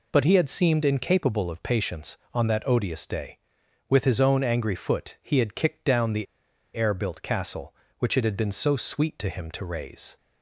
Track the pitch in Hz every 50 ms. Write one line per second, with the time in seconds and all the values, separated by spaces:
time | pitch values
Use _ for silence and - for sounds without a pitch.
0 | _ _ - 151 123 156 196 185 165 135 - - 180 170 160 156 151 143 139 135
1 | - - 185 185 - 127 104 107 92 85 82 - - - 123 113 - - 87 78
2 | 76 - - _ _ _ _ 120 117 113 110 110 - 139 127 117 104 90 80 -
3 | - - - 80 73 - - _ _ _ _ _ _ _ _ _ _ _ 135 131
4 | - 135 117 117 131 135 135 135 135 120 120 123 107 110 95 - - - 120 80
5 | _ - - _ _ - 151 131 117 107 - - - 156 _ _ _ 143 123 120
6 | 117 113 107 107 101 _ _ _ _ _ _ _ _ _ - 113 113 107 101 92
7 | 104 90 85 - - - 120 98 92 - - 80 69 - _ _ _ _ _ _
8 | - - - 135 110 110 101 101 110 104 104 - - 147 143 123 - - - -
9 | 156 156 _ - - 92 - 92 85 80 - - 98 87 85 78 71 67 - -
10 | - - - _ _ _ _ _